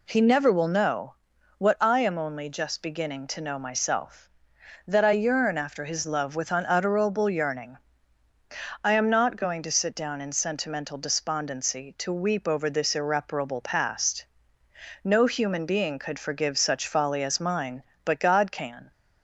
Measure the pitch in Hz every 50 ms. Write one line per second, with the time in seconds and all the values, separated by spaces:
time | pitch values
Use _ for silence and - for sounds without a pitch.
0 | _ - - 220 226 226 247 285 277 254 196 170 165 165 175 202 214 160 123 98
1 | 95 123 - _ _ _ _ _ _ _ _ _ 190 208 - _ 214 220 240 262
2 | 254 202 175 170 156 156 151 147 147 147 147 - 160 151 - - - 165 151 165
3 | 160 151 139 135 135 143 - 175 156 147 143 135 135 127 127 - - - 139 104
4 | - - - - - _ _ _ _ _ _ _ - - - - _ - 180 208
5 | 208 214 208 208 208 240 254 262 254 214 175 151 147 147 - - 147 147 165 156
6 | 156 160 151 147 143 139 143 160 160 - 180 170 139 117 175 180 180 202 202 208
7 | 214 208 190 214 208 208 185 160 151 143 131 127 - 123 131 - _ _ _ _
8 | _ _ _ _ _ _ _ _ _ _ - - - - - - - 208 214 214
9 | 214 220 220 220 240 254 - - 196 180 170 165 156 160 - - - 165 - -
10 | 156 147 147 143 139 143 143 - - 170 156 139 - 156 151 151 147 - 151 139
11 | 143 151 - - - 165 156 151 151 143 135 131 127 - - 131 135 139 - -
12 | - 185 180 175 180 208 214 202 _ 170 156 147 151 151 143 151 147 - - 151
13 | 147 147 151 147 - - 156 143 139 135 135 123 _ - - 165 139 113 107 -
14 | - - - - - _ _ _ _ _ _ _ _ _ _ - - - - -
15 | _ 196 202 220 240 247 - - 226 196 180 165 160 156 185 214 196 156 143 135
16 | - - 151 - - 156 147 - 156 147 139 - - - 139 - - - - 156
17 | 147 143 143 143 139 135 127 - 170 175 180 170 139 127 127 135 - _ _ _
18 | _ 165 156 - - 180 180 202 208 196 - - 151 120 120 127 - - _ _
19 | _ _ _ _